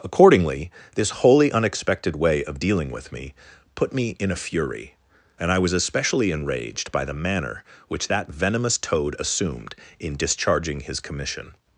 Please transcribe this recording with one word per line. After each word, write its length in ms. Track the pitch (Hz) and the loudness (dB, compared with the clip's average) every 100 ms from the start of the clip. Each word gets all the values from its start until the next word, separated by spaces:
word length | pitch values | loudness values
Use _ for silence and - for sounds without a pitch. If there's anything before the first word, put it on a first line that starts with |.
Accordingly, 680 | - - 190 120 80 69 85 - - | -2 8 8 8 4 -2 -8 -14 -10
this 160 | - 107 - | -4 -4 4
wholly 300 | 131 143 147 | 6 8 6
unexpected 640 | 113 110 - - 95 90 | 4 0 -2 -2 -2 -4
way 280 | 76 82 76 | 0 2 2
of 140 | 73 71 | -2 -4
dealing 320 | 90 98 71 | 0 0 -2
with 220 | 60 - | -8 -12
me 220 | 60 67 - - - _ | -14 -14 -16 -20 -20 _
put 180 | - - | -4 -2
me 240 | 131 117 92 | -2 -4 -2
in 120 | 98 | -4
a 60 | |
fury, 600 | 87 - 82 69 53 53 _ _ _ _ _ | -4 -4 -4 -4 -6 -14 _ _ _ _ _
and 120 | 85 | 0
I 80 | 92 | 2
was 140 | 90 | 2
especially 580 | 90 - 127 147 139 104 | 2 0 -2 0 0 0
enraged 640 | 76 71 65 57 57 - | 0 -2 -4 -6 -8 -4
by 120 | 71 | -4
the 100 | 69 | -4
manner 500 | 71 90 98 64 53 - - _ | -4 -2 -2 -4 -10 -16 -20 _
which 180 | 85 - | -6 -2
that 220 | 101 - | -4 -4
venomous 500 | 71 92 113 120 - | -2 0 0 0 -2
toad 380 | - 80 73 - | 0 0 0 -4
assumed 560 | - - 90 60 50 - - - | -4 -2 -2 -4 -12 -18 -20 -10
in 160 | 76 | -8
discharging 680 | 71 - - - 76 82 71 | -4 -2 0 2 2 0 -6
his 200 | 69 69 | -6 -8
commission. 540 | - 73 69 - - - _ | -8 -6 -6 -8 -12 -20 _